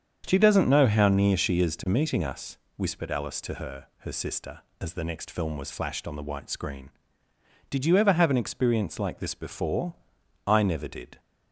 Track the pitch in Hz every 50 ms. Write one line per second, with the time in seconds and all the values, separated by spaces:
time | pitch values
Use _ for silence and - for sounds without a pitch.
0 | _ _ _ _ - - 185 190 208 214 202 196 - - 139 151 139 113 104 110
1 | 104 101 98 98 98 101 95 87 - - 92 87 90 82 - - - 92 92 131
2 | 160 - - 101 80 67 67 - - - - _ _ _ _ - 98 87 - _
3 | 87 78 76 71 73 71 - - - - 78 - 78 67 67 67 67 _ _ _
4 | - 82 71 - - - - - - 71 71 - _ _ _ _ - 82 - 90
5 | 80 82 82 80 - - - - 82 78 76 71 71 - - - - 73 - -
6 | - 82 73 73 73 73 73 71 - - - - - 76 69 67 67 67 _ _
7 | _ _ _ _ _ _ _ _ _ _ _ _ _ _ - 135 131 160 175 196
8 | 220 208 170 160 175 147 135 123 110 - - _ 131 120 117 110 101 82 - -
9 | 104 92 - - - 85 - _ 80 78 - - 92 78 82 110 156 175 - _
10 | _ _ _ _ _ _ _ _ _ - 107 107 107 95 85 73 76 69 69 65
11 | 62 _ - - _ _ _ _ _ _